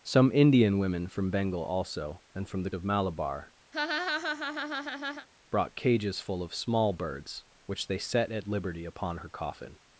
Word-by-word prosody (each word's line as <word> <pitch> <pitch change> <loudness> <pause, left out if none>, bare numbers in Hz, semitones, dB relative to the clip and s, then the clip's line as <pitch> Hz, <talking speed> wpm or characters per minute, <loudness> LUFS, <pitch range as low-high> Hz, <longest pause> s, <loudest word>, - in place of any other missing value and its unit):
Some 130 -1 +7
Indian 125 -8 +8
women 90 -2 0
from 95 0 -2
Bengal 95 -3 0
also, 90 +3 -4
and 95 +1 -7
from 95 -1 -3
the 95 - -4
of 95 0 -6
Malabar, 100 -4 -1 2.0
brought - - +1
cages 105 -8 +2
full 95 -3 -4
of 85 - -8
small 110 -3 +2
birds, 85 - -7 0.2
which - - -3
they 95 - -2
set 115 +2 +1
at 105 -2 -5
liberty 95 -5 -3
upon 85 +1 -6
her - - -12
coffin. - - -9
100 Hz, 150 wpm, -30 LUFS, 90-110 Hz, 2.0 s, Indian